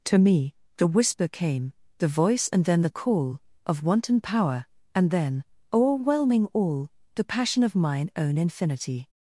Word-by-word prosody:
To 200 - +4
me 180 -8 +5 0.2
The 175 - +4
whisper 210 -1 +2
came, 140 -6 -4 0.3
the 170 - +2
voice 170 +12 +2
and 185 -4 +2
then 170 0 +3
the 165 - +1
call 145 - -2 0.3
Of 155 -4 -3
wanton 230 +7 +2
power, 135 - -1 0.3
and 180 -3 +3
then, 140 -7 -1 0.3
o'erwhelming 255 -1 +3
all, 150 -9 -1 0.3
The 220 - 0
passion 250 +3 +1
of 225 -4 0
mine 150 -3 0
own 150 -2 -1
infinity. 145 - -3
175 Hz, 155 wpm, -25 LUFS, 145-220 Hz, 0.3 s, me